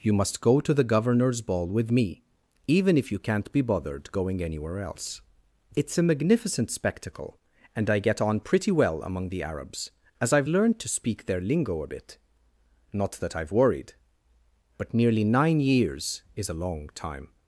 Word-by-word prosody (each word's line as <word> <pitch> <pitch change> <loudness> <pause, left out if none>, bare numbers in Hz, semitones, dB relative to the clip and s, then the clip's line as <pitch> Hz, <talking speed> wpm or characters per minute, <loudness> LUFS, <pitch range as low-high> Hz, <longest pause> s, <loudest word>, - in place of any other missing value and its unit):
You 110 - +3
must 100 -1 0
go 125 +5 +5
to 155 +1 +2
the 140 -1 +4
Governor's 120 +1 +2
ball 90 -5 -3
with 115 +5 -1
me, 115 - +1 0.4
even 185 +3 +5
if 130 - 0
you 100 - -3
can't 105 +1 -3
be 140 - +3
bothered 85 - -4
going 95 -1 -3
anywhere 80 +2 -6
else. 100 - -8 0.5
It's 145 0 -1
a 175 - +3
magnificent 170 - +2
spectacle. - - -6 0.4
And 110 -1 -1
I 105 -1 +4
get 105 +2 +1
on 105 0 +1
pretty 185 +2 +1
well 145 - +2
among 95 0 -6
the 90 0 -6
Arabs, 70 -3 -8 0.3
as - - +1
I've 145 0 +4
learned 215 +8 +3
to 120 - -7
speak 110 0 -3
their 90 -2 -2
lingo 135 - -1
a - - -9
bit. - - -14 0.8
Not 100 -1 -2
that - - -6
I've - - -6
worried. - - +2 0.8
But - - -8
nearly 115 -2 +4
nine 145 +8 +4
years 115 - +1
is 105 - -5
a 85 -2 -7
long 80 -5 -6
time." - - -10
110 Hz, 180 wpm, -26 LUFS, 95-140 Hz, 0.8 s, go